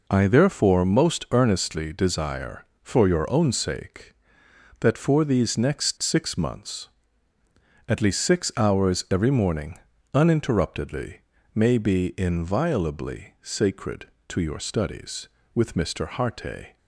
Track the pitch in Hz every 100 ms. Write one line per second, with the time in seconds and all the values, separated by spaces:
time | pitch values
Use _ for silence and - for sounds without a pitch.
0 | _ 98 98 123 190 - 101 90 92 107
1 | 170 - - 123 127 92 - 80 78 80
2 | 92 85 76 67 62 - _ _ - 135
3 | 98 82 73 139 160 101 - 69 - -
4 | - _ _ _ _ _ - - 120 -
5 | - 143 151 127 113 - 123 147 - -
6 | - 165 - - 73 52 - - - _
7 | _ _ _ _ _ _ _ _ - 110
8 | 104 - - 180 - - 107 98 95 92
9 | - 92 117 135 95 78 76 - _ _
10 | _ 139 165 156 - 104 78 - 71 71
11 | 60 - _ _ _ 110 113 123 107 92
12 | 90 - 90 85 82 101 170 127 80 73
13 | 65 58 - _ - - 101 - - -
14 | - _ - - 80 - - 120 82 52
15 | - - - _ _ 117 110 - 82 -
16 | 80 - 123 - 65 50 - _